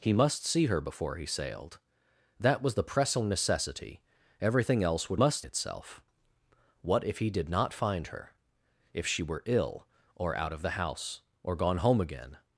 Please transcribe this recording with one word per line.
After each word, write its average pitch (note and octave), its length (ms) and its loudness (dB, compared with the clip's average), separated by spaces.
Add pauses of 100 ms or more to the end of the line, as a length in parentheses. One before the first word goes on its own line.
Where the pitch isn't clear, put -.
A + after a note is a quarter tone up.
He A2 120 4
must B2+ 320 4
see E3 200 2
her F#2 160 2
before C#2+ 340 -6
he D#2+ 100 -8
sailed B1 540 -8 (600)
that B2 240 4
was C3 100 2
the G2 100 0
pressing B2+ 460 0
necessity; - 720 -2 (400)
everything A2+ 420 4
else E2 260 0
would F2+ 120 2
must C3+ 320 2
itself. - 580 -8 (800)
What F#2+ 220 2
if - 160 -4
he G#2+ 100 0
did F2+ 200 -2
not F#2+ 240 2
find G2 340 0
her? - 260 -14 (600)
If E2+ 120 -4
she - 160 -2
were D#2 240 -4
ill, G#2+ 400 0 (300)
or E2+ 200 -2
out D#2 180 -2
of D2+ 80 -10
the F2 100 -2
house, - 500 -6 (220)
or F2+ 120 -2
gone F2+ 240 2
home A#2 220 4
again? C#2+ 360 -8 (220)